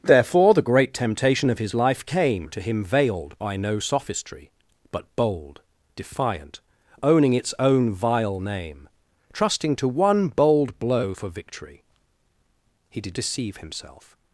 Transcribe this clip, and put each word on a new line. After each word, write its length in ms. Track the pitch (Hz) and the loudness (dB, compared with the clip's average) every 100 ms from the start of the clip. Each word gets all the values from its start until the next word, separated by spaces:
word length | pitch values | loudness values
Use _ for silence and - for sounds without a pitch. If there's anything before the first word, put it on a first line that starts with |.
Therefore 500 | - 131 123 180 196 | 8 6 6 4 6
the 80 | 190 | 4
great 320 | 117 127 131 | 4 2 2
temptation 560 | - 120 107 135 135 139 | -2 -2 2 2 2 0
of 100 | 110 | 0
his 140 | 107 | -2
life 320 | 117 127 131 | 0 0 0
came 440 | - 170 151 98 78 | -4 0 0 -2 -6
to 120 | - | -8
him 220 | 95 110 | -4 -4
veiled 540 | 92 135 135 92 73 - | 0 0 2 -2 -10 -8
by 180 | 107 | -6
no 240 | 98 104 107 | -4 -4 -4
sophistry, 720 | - 139 - - - 73 71 _ _ _ _ | -2 -4 -4 -10 -10 -18 -20 _ _ _ _
but 220 | 87 - - | -10 -6 -2
bold, 440 | 117 87 71 71 _ _ _ - | -2 -2 -12 -20 _ _ _ -16
defiant, 680 | - - 127 87 71 - _ _ _ _ | -12 -4 -4 -4 -10 -20 _ _ _ _
owning 320 | 139 160 139 | 2 4 4
its 200 | 123 - - | 2 -2 0
own 340 | 135 135 117 | 2 4 2
vile 460 | 95 117 117 107 95 | 0 0 0 0 -4
name, 480 | 98 98 82 71 71 _ _ _ _ | -6 -6 -8 -14 -20 _ _ _ _
trusting 420 | - 214 - 156 143 | -4 -2 0 -2 0
to 120 | 131 | -2
one 400 | 131 196 208 185 | 2 2 4 2
bold 500 | - 151 151 135 - | 2 4 4 2 -4
blow 340 | 117 127 98 | -2 0 -2
for 140 | 95 101 | -6 -10
victory. 560 | 87 - - 71 - _ _ _ _ _ _ _ _ _ _ _ | -10 -14 -16 -18 -20 _ _ _ _ _ _ _ _ _ _ _
He 100 | 117 | -10
did 180 | 98 | -8
deceive 440 | 87 - - 110 - | -6 -6 -6 -8 -8
himself. 600 | 80 - 69 64 - _ _ | -14 -14 -16 -20 -20 _ _